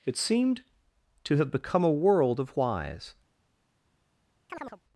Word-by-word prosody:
It - - -5
seemed 250 +2 +1 0.6
to 145 - +1
have 150 -3 0
become 150 +7 -1
a 165 - +4
world 150 -6 +3
of 140 +2 -7
"Whys." 110 - -4
150 Hz, 110 wpm, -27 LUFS, 130-190 Hz, 0.6 s, a